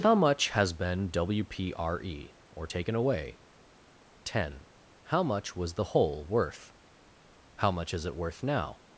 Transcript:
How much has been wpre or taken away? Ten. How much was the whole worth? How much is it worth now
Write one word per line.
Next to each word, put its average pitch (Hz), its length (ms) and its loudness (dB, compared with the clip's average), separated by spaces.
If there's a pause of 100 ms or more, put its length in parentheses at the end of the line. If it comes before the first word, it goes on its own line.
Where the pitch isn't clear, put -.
How 226 120 8
much 156 340 4
has 101 240 2
been 90 360 -2
wpre 87 1200 -2 (180)
or 80 160 -10
taken 90 300 -2
away? 104 420 0 (840)
Ten. 73 440 -4 (360)
How 175 200 0
much 101 340 -2
was 85 160 -2
the - 220 -2
whole 76 300 2
worth? 87 480 -2 (840)
How 104 140 4
much 85 220 -4
is 80 120 -4
it - 100 -4
worth 85 260 -4
now 127 400 -2 (160)